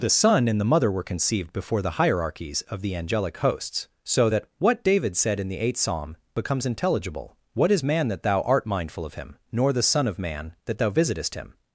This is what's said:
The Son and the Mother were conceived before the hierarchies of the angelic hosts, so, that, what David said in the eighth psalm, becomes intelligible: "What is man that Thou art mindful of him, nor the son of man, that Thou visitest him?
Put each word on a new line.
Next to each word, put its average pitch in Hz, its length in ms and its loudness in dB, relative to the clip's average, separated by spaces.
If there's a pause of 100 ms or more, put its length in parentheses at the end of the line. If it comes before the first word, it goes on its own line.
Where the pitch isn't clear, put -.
The 113 80 0
Son 156 400 4
and 110 100 2
the 104 140 2
Mother 143 180 4
were 92 140 -2
conceived 90 480 -2
before 98 300 -2
the 87 180 -2
hierarchies 85 680 -2
of 98 100 -6
the 95 160 -4
angelic 87 400 -2
hosts, - 540 -4 (120)
so, 117 280 2
that, 107 160 2 (160)
what 220 240 2
David 175 320 2
said 104 240 0
in 98 80 -4
the 92 100 -6
eighth 117 220 -2
psalm, 78 360 -4 (200)
becomes 127 300 -2
intelligible: 104 680 -4 (180)
"What 165 180 4
is 175 100 2
man 147 240 0
that 101 160 -2
Thou 101 200 2
art 131 260 2
mindful 87 400 -4
of 73 80 -10
him, - 240 -12 (140)
nor 127 200 2
the 123 100 2
son 143 240 2
of 95 120 -2
man, 82 360 -6 (120)
that 110 100 -4
Thou 110 140 2
visitest 104 440 0
him? - 200 -12 (200)